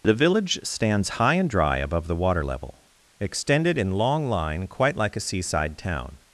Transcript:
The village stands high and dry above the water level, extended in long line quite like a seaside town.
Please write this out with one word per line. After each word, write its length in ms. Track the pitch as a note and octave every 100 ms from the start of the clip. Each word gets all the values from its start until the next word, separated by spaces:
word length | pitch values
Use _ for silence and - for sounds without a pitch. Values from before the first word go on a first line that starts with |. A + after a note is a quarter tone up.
The 120 | G#2+
village 440 | A2 D#3 G#3+ F#3+ -
stands 460 | - - A2+ G#2 F#2+ -
high 160 | A#2
and 120 | F3 F3+
dry 300 | G2+ D2+ C2+
above 300 | C#2+ E2+ E2
the 80 |
water 280 | E2+ F#2 F2
level, 380 | C#2 C2 - - _ _ _ _
extended 580 | G2+ - - D3 E3+ D#3
in 140 | F#2+
long 360 | F#2+ A#2+ D3+ C#3
line 380 | G2+ D#2 D#2+ F#2+
quite 300 | - C3 B2
like 180 | G#2+
a 120 | G#2+ -
seaside 500 | F#2+ F2+ E2 D#2 D2+
town. 440 | F#2+ D2+ B1 - _